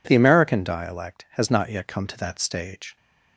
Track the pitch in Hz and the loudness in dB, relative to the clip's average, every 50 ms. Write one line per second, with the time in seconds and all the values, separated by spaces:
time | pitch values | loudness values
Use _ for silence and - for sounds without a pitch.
0 | _ - 139 120 120 135 156 170 156 - 127 101 90 87 87 85 85 85 90 87 | _ 4 4 6 8 8 8 6 4 4 0 -2 -2 -4 -6 -6 -6 -10 -10 -10
1 | 90 87 _ - - _ _ - 113 - 123 104 98 - 107 95 90 - - 104 | -10 -12 _ -18 -20 _ _ -4 -2 0 0 0 -2 -2 -6 -8 -8 -8 -8 -8
2 | 98 95 - - 95 87 - - - - - 90 85 92 95 _ - - _ _ | -8 -8 -8 -8 -10 -10 -6 -6 -6 -6 -6 -8 -10 -10 -14 _ -18 -20 _ _
3 | _ _ _ _ _ _ _ | _ _ _ _ _ _ _